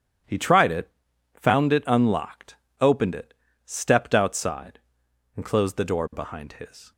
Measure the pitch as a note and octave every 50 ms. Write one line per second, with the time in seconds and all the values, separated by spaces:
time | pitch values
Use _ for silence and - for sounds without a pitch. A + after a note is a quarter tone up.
0 | _ _ _ _ _ _ G2+ G2 - - E3+ F#3+ E3 F#2+ E2 E2+ - _ _ _
1 | _ _ _ _ _ _ _ - - B2 G#2+ C#3 D3 C#3+ D3 D3 - C3+ B2 A#2+
2 | A#2+ A2+ G2 D#2+ D2+ - - _ - - - _ _ _ _ _ C3 C#3 C#3+ C#3
3 | A#2 F#2 E2+ D#2 - _ _ _ _ _ _ _ _ - - - - - B2 A#2+
4 | - - - G#2+ G2 F#2+ - - - F2+ D2+ C2+ - - _ - _ _ _ _
5 | _ _ _ _ _ _ _ - F#2 - - A2 G2+ F#2+ - - G2 F2 F#2+ E2+
6 | E2 D#2 - D#2 D2 - - D#2+ D2 C#2+ - - - - - - - - _